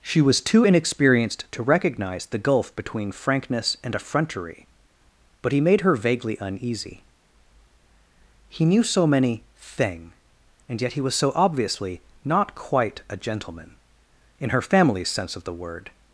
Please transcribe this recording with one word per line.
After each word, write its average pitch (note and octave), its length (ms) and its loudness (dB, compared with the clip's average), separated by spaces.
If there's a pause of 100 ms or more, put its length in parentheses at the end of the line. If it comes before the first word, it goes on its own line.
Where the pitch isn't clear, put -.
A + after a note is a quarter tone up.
She - 200 2
was C3+ 200 4
too A3+ 240 4
inexperienced C#3 880 4
to - 100 -10
recognize A#2 640 0
the - 120 -6
gulf A#2+ 360 0
between G#2 380 -6
frankness C3 720 -4
and A#2+ 100 -6
effrontery, G2+ 760 -6 (760)
but B2 100 0
he C#3+ 80 2
made F3+ 220 4
her F3 140 4
vaguely A#2 440 -2
uneasy. G2+ 640 -8 (1400)
He - 180 -2
knew G3 160 4
so F#3 240 2
many C3 400 2 (120)
thing, F2 540 -6 (560)
and A#2 140 -6
yet B2 120 -4
he D3 80 -4
was C3 120 -2
so C#3 220 0
obviously A#2 680 0 (220)
not F3 320 -2
quite A#2+ 540 -2
a G2+ 60 -8
gentleman, F2+ 600 -10 (640)
in B2 100 -4
her B2 120 0
family's B2+ 480 2
sense - 260 -6
of F2 80 -14
the F2+ 100 -10
word. E2+ 380 -12 (220)